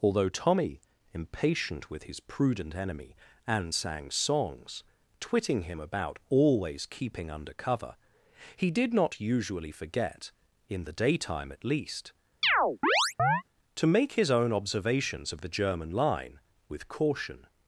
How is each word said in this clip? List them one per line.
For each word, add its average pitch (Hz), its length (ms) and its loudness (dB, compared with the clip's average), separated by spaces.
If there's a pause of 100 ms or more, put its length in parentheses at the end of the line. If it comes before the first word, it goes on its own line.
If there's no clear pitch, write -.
Although 98 280 4
Tommy 156 520 0 (320)
impatient 85 760 -2
with 78 140 -10
his - 160 -12
prudent 98 560 -2
enemy 90 400 -6 (300)
and 95 300 0
sang 76 360 -4
songs, 95 760 -4 (360)
twitting 151 440 0
him 80 160 -8
about 85 380 -4 (120)
always 120 560 4
keeping 95 440 -8
under 76 240 -10
cover, 110 420 -4 (600)
he 180 140 2
did 233 240 2
not 190 260 2
usually 104 520 -2
forget, 80 600 -4 (380)
in 92 160 -4
the - 80 -8
daytime 92 580 0
at - 140 -14
least, - 480 -4 (1600)
to 160 120 4
make 226 260 4
his 185 180 4
own 120 220 4
observations 101 760 0
of 76 100 -8
the 82 80 -8
German 87 420 0
line 90 480 0 (300)
with - 180 -10
caution. - 580 -2 (220)